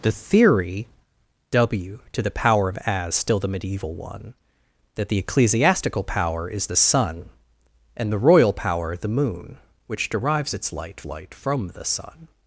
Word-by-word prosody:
The 110 Hz, -, +2 dB
theory 110 Hz, -, +3 dB, 0.6 s
w 110 Hz, -4 st, 0 dB
to 125 Hz, -, -4 dB
the 105 Hz, -, -2 dB
power 105 Hz, -3 st, +2 dB
of 95 Hz, -, -8 dB
as 90 Hz, -3 st, -2 dB
still 115 Hz, -3 st, +1 dB
the 100 Hz, -, -4 dB
medieval 95 Hz, -3 st, -6 dB
one, -, -, -13 dB, 0.6 s
that 105 Hz, -, -5 dB
the 105 Hz, -, 0 dB
ecclesiastical 120 Hz, -, +2 dB
power 85 Hz, -1 st, -3 dB
is 100 Hz, -1 st, -4 dB
the 90 Hz, -, -4 dB
sun 90 Hz, -3 st, +4 dB, 0.7 s
and 110 Hz, -3 st, -3 dB
the 105 Hz, -, -1 dB
royal 150 Hz, -, +6 dB
power 85 Hz, -1 st, -4 dB
the 105 Hz, +4 st, -7 dB
moon, 135 Hz, +1 st, -3 dB, 0.3 s
which -, -, -3 dB
derives 150 Hz, +2 st, -2 dB
its -, -, -5 dB
light -, -, -11 dB
light -, -, -12 dB
from 135 Hz, -9 st, -4 dB
the -, -, -14 dB
sun. 160 Hz, +1 st, -5 dB
105 Hz, 160 wpm, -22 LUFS, 90-120 Hz, 0.7 s, royal